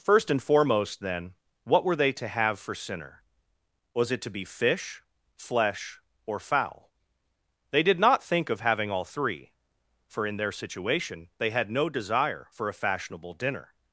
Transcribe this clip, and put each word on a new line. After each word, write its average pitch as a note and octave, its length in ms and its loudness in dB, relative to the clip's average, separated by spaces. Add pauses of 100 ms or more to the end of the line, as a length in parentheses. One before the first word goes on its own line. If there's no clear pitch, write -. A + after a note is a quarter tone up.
First G#3 300 6
and C3+ 100 2
foremost, C3+ 580 4
then, F2+ 360 -6 (280)
what C#3+ 200 4
were F3+ 120 2
they C#3+ 180 4
to B2 140 -6
have G#2+ 300 0
for - 160 -10
sinner? E2 480 -10 (720)
Was A#2 180 0
it B2+ 120 -2
to A#2 80 -8
be F#2+ 140 -8
fish, - 580 -2 (340)
flesh, - 640 -2 (240)
or G#2 140 -4
fowl? A2+ 520 -4 (800)
They D3 140 2
did F3+ 160 2
not A3+ 240 4
think E3+ 260 0
of G#2+ 120 -2
having G#2+ 280 0
all F#2 160 -2
three: A2 460 -6 (560)
for A2 180 -4
in G#2 120 -4
their G#2 140 -2
situation G2+ 840 -6
they A2+ 140 -2
had A2 180 -2
no C3+ 180 0
desire A#2 600 -2
for G#2 200 -4
a G2 40 -4
fashionable F2+ 600 -6
dinner. A#2 420 -8 (180)